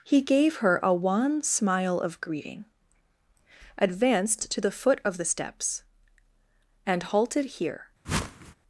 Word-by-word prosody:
He 285 -3 +4
gave 280 +4 +3
her 185 -5 +3
a 185 - +4
wan 215 +12 +1
smile 185 -9 +2
of 170 -3 -5
greeting, 160 +7 -8 1.1
advanced 220 +2 +2
to 230 - -2
the 205 -3 +1
foot 265 +6 +1
of 200 -3 -2
the 170 - -5
steps, 165 - -2 1.0
and 180 -2 0
halted 240 +10 0
here. 260 - -7
205 Hz, 125 wpm, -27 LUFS, 180-260 Hz, 1.1 s, He